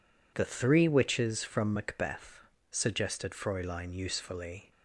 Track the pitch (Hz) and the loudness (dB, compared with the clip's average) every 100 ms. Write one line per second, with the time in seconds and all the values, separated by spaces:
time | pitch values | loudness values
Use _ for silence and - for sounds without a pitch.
0 | _ _ _ - 98 - 123 160 165 143 | _ _ _ -4 -2 0 6 6 8 6
1 | 117 - 113 110 - - 107 104 - - | 4 2 0 -2 -2 0 0 0 -4 -4
2 | 82 - - - - _ _ - 117 95 | -4 -4 -14 -20 -20 _ _ -2 -2 0
3 | 101 - 95 - 110 95 90 87 90 90 | -4 -4 -6 -4 -4 -2 -2 -4 -6 -6
4 | 95 - - 90 85 92 - _ | -4 -4 -6 -8 -8 -12 -16 _